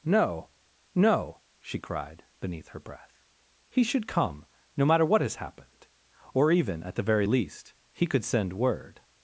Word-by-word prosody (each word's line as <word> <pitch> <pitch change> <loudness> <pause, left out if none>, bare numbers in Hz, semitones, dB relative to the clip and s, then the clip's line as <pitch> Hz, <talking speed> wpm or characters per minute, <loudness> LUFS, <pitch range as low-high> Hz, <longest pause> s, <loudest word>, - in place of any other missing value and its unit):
"No, 165 - +2 0.5
no," - - +3 0.2
she - - -7
cried, 80 +3 -8 0.2
beneath 85 -4 -8
her - - -13
breath. - - -18 0.5
"He 250 - +3
should 240 -1 -1
come, 75 - -1 0.3
no 140 - +3
matter 160 +2 +6
what 215 +6 +4
has 115 - -1
happened. - - -14 0.5
Or 145 +4 +4
even, 100 - +1
at 90 0 -10
the - - -2
very 110 -2 +2
least, 120 -1 -2 0.2
he 175 - 0
could 135 -8 0
send 100 -6 0
word." 125 +6 -2
120 Hz, 160 wpm, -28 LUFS, -, 0.5 s, matter